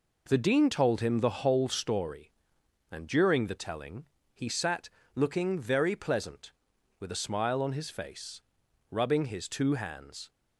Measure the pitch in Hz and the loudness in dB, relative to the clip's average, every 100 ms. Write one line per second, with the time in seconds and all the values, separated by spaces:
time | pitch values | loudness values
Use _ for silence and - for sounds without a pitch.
0 | _ _ - 135 127 277 294 - 127 113 | _ _ 0 4 6 6 4 4 4 4
1 | 117 117 120 - 139 131 131 - - 104 | 2 2 2 2 2 2 2 -2 -2 -2
2 | 82 73 - _ _ _ _ _ _ 80 | -2 -8 -18 _ _ _ _ _ _ -12
3 | 82 139 190 147 104 95 - 78 71 101 | -2 2 4 4 0 -4 -8 -8 -10 -14
4 | - _ _ _ 123 - 170 175 - _ | -16 _ _ _ -6 -2 -2 -4 -8 _
5 | _ - 147 175 180 185 113 135 165 202 | _ -2 0 0 -2 -2 0 2 2 -2
6 | - 120 82 71 - _ _ _ _ _ | -2 -2 -2 -14 -20 _ _ _ _ _
7 | 92 - - 104 117 131 135 135 156 - | -8 -6 -4 -2 0 0 -2 -4 -8 -10
8 | 73 - - - _ _ _ _ _ 107 | -10 -12 -16 -16 _ _ _ _ _ -2
9 | 127 151 139 101 - - 135 139 95 69 | 2 2 0 -6 -8 0 0 0 -4 -10
10 | 69 71 - _ _ | -14 -18 -18 _ _